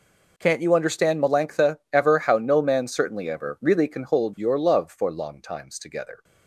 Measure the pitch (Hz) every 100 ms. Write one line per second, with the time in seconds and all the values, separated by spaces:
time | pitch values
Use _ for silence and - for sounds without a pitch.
0 | _ _ _ _ 175 151 170 170 156 -
1 | 160 160 139 143 151 - 147 156 _ 143
2 | 147 156 - 113 117 147 143 131 123 -
3 | 139 107 85 78 73 73 143 185 147 -
4 | 131 143 110 101 110 139 165 131 82 -
5 | 98 80 76 71 - 76 67 - 76 73
6 | - - _ _